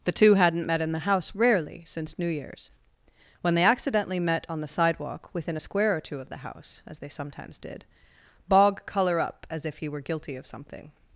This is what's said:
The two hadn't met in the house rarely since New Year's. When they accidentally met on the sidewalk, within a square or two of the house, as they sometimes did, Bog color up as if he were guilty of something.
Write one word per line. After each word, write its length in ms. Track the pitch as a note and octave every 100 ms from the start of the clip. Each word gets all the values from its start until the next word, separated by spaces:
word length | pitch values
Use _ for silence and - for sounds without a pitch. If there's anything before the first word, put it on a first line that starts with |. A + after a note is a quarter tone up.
The 60 | -
two 220 | - G#3+
hadn't 320 | G3+ F3 E3
met 160 | E3+ E3
in 100 | D#3+
the 80 | D#3+
house 340 | E3 G3 -
rarely 500 | F#3+ A#3+ G3+ D3+ -
since 340 | E3 - D#3 -
New 100 | E3+
Year's. 420 | D#3 - - - _ _ _ _ _ _ _
When 140 | F3
they 80 | E3+
accidentally 560 | F3+ B3 - G#3+ - F#3
met 280 | E3+ E3 -
on 120 | D#3+
the 60 | D3+
sidewalk, 640 | - E3 E3 C#3+ C3+ -
within 240 | F3+ D#3
a 40 | D#3
square 360 | - G3 G#3+
or 60 | E3
two 180 | - C#3
of 100 | B2+
the 80 | D3
house, 440 | B2+ - - - -
as 120 | D3+
they 100 | D3
sometimes 500 | - C#3+ - - -
did, 260 | - - - _ _ _ _ _ -
Bog 360 | G3 G3+ G3
color 340 | - G3 F#3 E3+
up 260 | C#3+ - -
as 140 | D#3+
if 140 | D#3 -
he 100 | D3+
were 120 | D3
guilty 340 | C3+ D#3+ -
of 120 | C3 -
something. 440 | A#2 - - D3+ _ _